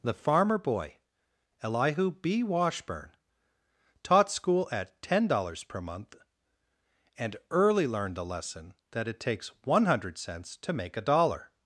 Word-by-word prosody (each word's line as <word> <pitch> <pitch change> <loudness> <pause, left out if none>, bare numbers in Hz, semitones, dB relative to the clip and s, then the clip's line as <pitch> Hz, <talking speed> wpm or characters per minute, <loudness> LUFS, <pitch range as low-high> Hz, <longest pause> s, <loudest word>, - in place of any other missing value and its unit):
The 115 -1 -1
farmer 195 - +4
boy, 205 - -4 0.6
Elihu 145 +12 +1
B. 185 +6 -1
Washburn, 175 -7 -2 0.9
taught 200 +2 +6
school 185 -2 +1
at 95 0 -6
ten 205 +5 +3
dollars 90 - -1
per 95 - -10
month, 90 +3 -12 1.0
and 115 -3 -5 0.2
early 195 +1 +5
learned 100 -7 -3
the 90 -1 -6
lesson 85 0 -9 0.2
that 115 -1 -4
it 115 - -6
takes - - -4
one - - +5
hundred - - 0
cents 85 +1 -10
to - - -5
make 90 +4 -7
a - - -3
dollar. 165 - +2
140 Hz, 145 wpm, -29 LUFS, -, 1.0 s, taught